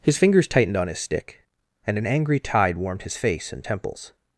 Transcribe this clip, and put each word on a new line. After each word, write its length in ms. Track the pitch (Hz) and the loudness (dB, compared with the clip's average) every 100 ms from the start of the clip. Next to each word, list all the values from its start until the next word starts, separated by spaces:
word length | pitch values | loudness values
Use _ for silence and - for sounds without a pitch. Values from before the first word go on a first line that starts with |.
His 160 | - 147 | 0 4
fingers 300 | 190 190 - | 6 6 4
tightened 300 | 135 110 98 | 2 2 0
on 100 | 90 | -2
his 120 | 80 | -6
stick, 440 | - 76 - - _ _ _ _ | -4 -6 -6 -20 _ _ _ _
and 120 | - 104 | -4 -2
an 100 | 101 | 0
angry 320 | 143 151 143 | 0 0 -2
tide 380 | - 110 95 85 | 0 2 2 0
warmed 260 | 92 92 | -4 -6
his 140 | - - | -8 -2
face 360 | 117 80 - | -2 -2 -6
and 100 | 64 | -12
temples. 520 | - 101 - - - _ _ | -8 -6 -6 -10 -20 _ _